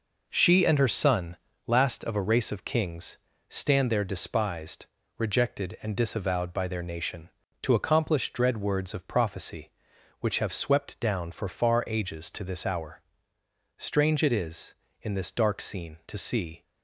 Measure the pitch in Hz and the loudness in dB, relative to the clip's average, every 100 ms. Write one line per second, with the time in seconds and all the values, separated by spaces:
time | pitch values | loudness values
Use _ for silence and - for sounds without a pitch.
0 | _ _ _ - - 180 - 147 135 - | _ _ _ 0 4 6 6 4 4 4
1 | 143 107 85 90 _ _ - 117 135 - | 4 2 -2 -12 _ _ 0 2 4 0
2 | - 104 95 117 - 101 - 123 92 85 | -2 -2 2 2 2 -2 -4 -2 -2 -4
3 | - - _ _ _ - - 139 127 107 | -8 -8 _ _ _ 0 2 2 2 0
4 | 98 98 - 113 104 87 80 - - _ | 0 0 0 0 -2 -4 -8 -8 -10 _
5 | _ - 110 123 120 - 90 - 110 104 | _ -6 -2 0 0 -2 -6 -6 -4 0
6 | 117 107 92 90 90 95 92 90 87 85 | 0 0 0 0 -2 -4 -4 -4 -4 -6
7 | - 85 82 _ _ _ - 117 - 156 | -6 -8 -16 _ _ _ 0 0 4 0
8 | 151 - - - 123 113 101 98 95 92 | 2 -2 -2 0 0 0 -2 0 -2 -6
9 | - 127 113 90 - 82 - _ _ _ | -2 0 0 0 -2 -2 -14 _ _ _
10 | _ _ 117 - 104 - - 143 - - | _ _ -2 0 0 -2 2 0 0 -4
11 | 113 95 85 - 98 - 120 117 - 110 | -2 -2 -4 -6 -8 0 2 2 0 -4
12 | 98 80 80 - 92 92 110 90 78 - | -4 -4 -6 -6 -4 -2 -2 -2 -6 -14
13 | _ _ _ _ _ _ _ _ - 151 | _ _ _ _ _ _ _ _ -2 2
14 | 151 151 147 117 82 80 - _ _ _ | 2 2 2 0 0 -4 -6 _ _ _
15 | 107 98 95 - 107 98 - 95 82 78 | -4 -2 -2 2 0 2 -2 -2 -8 -12
16 | - 101 - 120 82 82 _ _ | -6 0 2 0 -4 -10 _ _